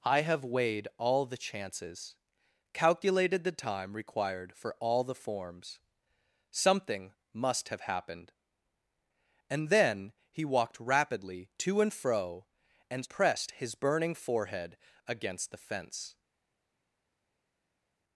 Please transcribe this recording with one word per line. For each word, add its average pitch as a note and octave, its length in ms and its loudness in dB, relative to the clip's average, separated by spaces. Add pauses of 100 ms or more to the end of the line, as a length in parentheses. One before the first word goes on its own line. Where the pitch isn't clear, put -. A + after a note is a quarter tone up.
I C#3 180 6
have D#3 220 2
weighed A#2 440 0 (100)
all B2+ 300 2
the A#2+ 100 -8
chances, F#2 800 -10 (560)
calculated F#3 720 4
the F3+ 80 0
time G2+ 440 -4
required F#2+ 600 -4
for - 240 -8
all A#2+ 240 2
the B2+ 100 -4
forms; F2+ 680 -8 (720)
something A2+ 640 0 (200)
must B2 360 -2
have G#2 120 -6
happened." E2+ 500 -6 (1160)
And D3+ 220 -4
then A2+ 440 4 (180)
he D#3+ 120 -4
walked C3 360 2
rapidly A2+ 760 0
to G3 240 2
and G#3+ 120 2
fro, F#2+ 520 -2 (440)
and B2+ 200 -6
pressed E3 420 2
his A#2 240 -8
burning D#3+ 420 0
forehead G2 600 -4 (320)
against G#2+ 420 -6
the - 60 -12
fence. - 600 -10 (2000)